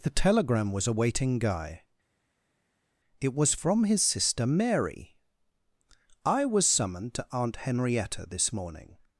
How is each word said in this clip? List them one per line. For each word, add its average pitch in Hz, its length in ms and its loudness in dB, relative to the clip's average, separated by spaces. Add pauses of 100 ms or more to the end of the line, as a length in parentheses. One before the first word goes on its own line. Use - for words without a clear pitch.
The 156 60 0
telegram 123 600 4
was 98 160 -2
awaiting 120 500 0
Guy. 85 460 -4 (1400)
It 131 120 0
was 147 220 2
from 214 300 2
his 208 180 2
sister - 420 0
Mary. 160 760 0 (1080)
"I 254 180 0
was 214 220 2
summoned 95 480 -2
to - 180 -6
Aunt 123 240 -2
Henrietta 120 720 -2
this 90 260 -4
morning. 87 460 -12 (200)